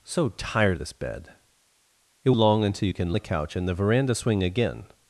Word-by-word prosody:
"So - - -1
tired 100 -5 0
this - - -9
bed!" - - -10 0.9
"It 130 - +6
long 110 -2 +5
until 100 0 -1
you 90 - -1
can 90 +2 -2
the 105 - 0
couch 75 -6 -5
and 90 0 -3
the 90 - -1
veranda 115 +6 +2
swing 105 -3 0
again." 95 +5 -1
105 Hz, 190 wpm, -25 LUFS, 90-110 Hz, 0.9 s, It